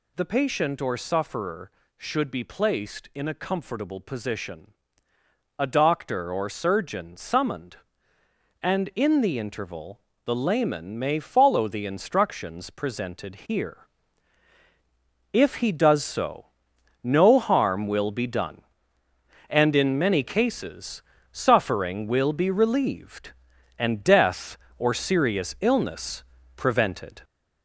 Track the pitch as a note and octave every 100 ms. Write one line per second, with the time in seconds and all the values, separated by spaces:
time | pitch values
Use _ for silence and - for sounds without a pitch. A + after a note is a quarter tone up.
0 | _ - F3 A3+ C#4+ - D3+ C#3+ C3+ A#2+
1 | - E3 D3+ B2 F#2+ E2 F#2+ _ _ _
2 | - D#3 C#3+ B2+ A#2 - G#3+ C3+ G#2 -
3 | - C#3 D3 D3+ - F#3 - A2+ G2 F#2+
4 | - B2+ B2 A2 - E2 - _ _ _
5 | _ _ _ _ _ - C3+ D3 D#3 E3+
6 | - G2+ F2 F#2 G2+ - E3+ G#3 E3 G2
7 | E2+ F2 - B3 C4+ F2+ F2 - _ _
8 | _ _ _ _ _ _ F3 G3 F#3+ -
9 | D4 D4+ A3 B2 G#2+ - F#2 E2+ D#2 G2+
10 | _ _ - A#2+ C#3+ A#3+ G#3+ E2+ E2+ A2+
11 | C3 D#3 - B3+ C#4 D#3+ A2 G#2 G2+ F#2+
12 | - - - - F2 E2 - - C#3 A#2
13 | F#2 F2 G2 F#2+ - A3 F#2 - _ _
14 | _ _ _ _ _ _ _ _ _ _
15 | _ _ _ G#3+ C4+ - A#3 D3+ D#3+ D3+
16 | - - D#2+ D#2 - _ _ _ _ _
17 | A#2+ C#3+ G3 B3+ - E3 G#2 F#2+ G#2 G#2
18 | G#2 G#2+ B2 A#2 E2 D2 _ _ _ _
19 | _ _ _ _ _ D3+ D3+ C#3+ C#3 C3+
20 | F#3 E3+ B2+ G3+ A#3+ - F2 F2 - -
21 | _ _ _ - - A3+ - A2 F2+ G2
22 | G#2+ B2+ C#3 D3+ F#3+ F#3+ A3+ C4 B3+ E2+
23 | - - - - _ _ _ - A#2 A2
24 | C3+ F#3+ G2 F#2 - - - - A#2+ A#2
25 | - F#3 C3 G2 F2+ - A3 C4+ G#2+ E2
26 | - - - - - - C3 A#2 G#2 F2+
27 | - - - _ _ _